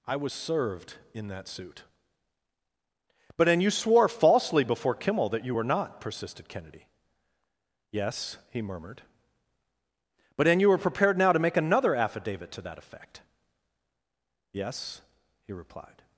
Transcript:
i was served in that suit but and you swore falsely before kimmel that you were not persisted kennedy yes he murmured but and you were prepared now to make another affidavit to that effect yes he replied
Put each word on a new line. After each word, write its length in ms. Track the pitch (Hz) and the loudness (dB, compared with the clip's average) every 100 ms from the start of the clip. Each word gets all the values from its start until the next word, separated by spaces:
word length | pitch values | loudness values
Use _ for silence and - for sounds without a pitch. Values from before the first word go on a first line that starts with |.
i 100 | - | -6
was 180 | 143 139 | -4 -4
served 600 | - - 160 120 90 - - _ | -8 -4 -2 -2 -6 -12 -20 _
in 140 | 113 104 | -12 -10
that 200 | 95 - | -10 -12
suit 360 | - 90 - - _ _ _ _ _ _ _ _ _ _ _ _ _ _ - | -14 -16 -18 -20 _ _ _ _ _ _ _ _ _ _ _ _ _ _ 0
but 100 | 165 | 2
and 140 | 170 | 4
you 80 | 196 | 2
swore 360 | - 220 233 220 | 0 4 4 4
falsely 560 | - 160 233 - 160 | 6 6 6 4 2
before 320 | 120 120 135 | 2 0 -2
kimmel 340 | 117 - 208 107 | -2 -2 0 0
that 160 | 113 | -2
you 100 | 123 | -2
were 100 | 117 | -4
not 380 | 117 170 160 - | 0 -2 -4 -10
persisted 480 | 113 - 92 - - | -12 -10 -12 -14 -14
kennedy 380 | 101 80 - _ _ _ _ _ _ _ _ _ _ _ | -14 -14 -20 _ _ _ _ _ _ _ _ _ _ _
yes 460 | 104 101 - - - _ | -4 -4 -6 -12 -14 _
he 100 | 120 | -8
murmured 420 | 104 90 80 135 _ _ _ _ _ _ _ _ _ _ _ _ _ - | -8 -10 -14 -20 _ _ _ _ _ _ _ _ _ _ _ _ _ 2
but 100 | 151 | 4
and 140 | 175 | 6
you 80 | 202 | 6
were 80 | 185 | 4
prepared 400 | 180 - 202 185 | 0 2 2 4
now 160 | 190 | 4
to 60 | 165 | 4
make 180 | 165 170 | 2 0
another 380 | 160 226 254 | 2 2 2
affidavit 560 | 127 110 107 107 98 - | 0 -2 -4 -8 -8 -10
to 80 | - | -12
that 160 | 87 78 | -14 -16
effect 420 | - 82 - - _ _ _ _ _ _ _ _ _ _ _ _ _ | -18 -20 -20 -20 _ _ _ _ _ _ _ _ _ _ _ _ _
yes 480 | 98 98 - - - _ _ _ _ - | -8 -8 -10 -14 -16 _ _ _ _ -14
he 60 | |
replied 500 | 95 82 - - _ _ | -14 -14 -18 -18 _ _